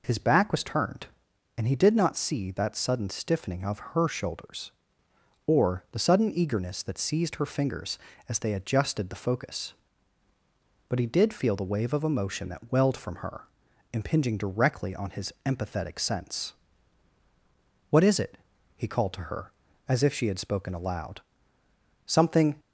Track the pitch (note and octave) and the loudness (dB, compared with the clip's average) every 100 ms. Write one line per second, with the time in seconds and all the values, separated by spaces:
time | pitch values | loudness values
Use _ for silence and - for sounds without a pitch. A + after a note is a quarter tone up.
0 | - A2 A#2+ D3+ G#3 D3+ - D#3 A#2 - | -2 0 4 4 4 -2 -2 -2 -2 -6
1 | - _ _ _ _ - A2+ C3+ G3+ A3 | -16 _ _ _ _ -4 0 6 6 6
2 | F#3 - - C3 F#2+ F#2+ G#2+ - - B2 | 2 0 -4 -2 -4 -2 -2 -2 0 0
3 | G2 - - D#3+ - F2+ F#2+ G#2 - E3 | -2 -6 -2 -2 0 -4 -4 -4 -2 0
4 | E3 - F#2 D#2+ - - - _ _ _ | 0 0 -6 -6 -12 -14 -16 _ _ _
5 | _ _ _ _ - D#3 F#2 F#2 _ A#2 | _ _ _ _ 2 4 4 2 _ -2
6 | - F#3+ A3 - D#3+ A2 F2+ F2+ - - | 4 4 4 0 0 0 -4 -6 -8 -6
7 | - D#3 E3+ - D3 - C#3+ - - - | -2 -2 -2 -2 -4 -2 -2 -2 -8 -12
8 | - - - A2+ A2 G2 - C3+ C#3 - | -12 -20 -6 -2 0 -2 2 2 2 -2
9 | F#2 - - B2+ - - - _ _ _ | -6 -4 -4 -4 -4 -10 -12 _ _ _
10 | _ _ _ _ _ _ _ _ _ B2 | _ _ _ _ _ _ _ _ _ -2
11 | A#2 E3 G#3+ - A#2+ G2 F#2+ G#2 A#2+ D3 | 2 4 2 2 0 0 0 0 0 0
12 | D#3 C#3 G2 - F#2 - A#2 B2+ C3+ B2+ | 0 0 -2 -4 -8 -10 -2 2 2 2
13 | - E2+ F#2 - - _ _ _ _ A#2 | -8 -6 -8 -8 -18 _ _ _ _ -6
14 | - D#3+ B2+ G#2+ G2+ F#2+ C#3 - F#2+ E2+ | 2 2 2 -2 -2 2 2 2 -6 -6
15 | G2 - - - C3+ B2+ A2 G#2 E2+ - | -6 -6 -10 -6 -4 -2 -4 -4 -4 -6
16 | - G2 E2+ - - _ _ _ _ _ | -4 -4 -4 -8 -8 _ _ _ _ _
17 | _ _ _ _ _ _ _ _ _ D3 | _ _ _ _ _ _ _ _ _ 4
18 | G3 G3 - - _ _ _ _ A2+ - | 6 2 -4 -8 _ _ _ _ -4 -2
19 | G2 - E2 - - _ _ _ - B2 | -2 -4 -8 -8 -10 _ _ _ -2 2
20 | C#3 - A2+ F#2 - G2+ - F2 F2+ F2+ | 2 2 -2 -2 -4 -4 -4 -4 -4 -4
21 | D#2 F#2 _ _ _ _ _ _ _ _ | -6 -14 _ _ _ _ _ _ _ _
22 | - - E3 E3 D#3 D3 _ | -2 2 4 4 2 0 _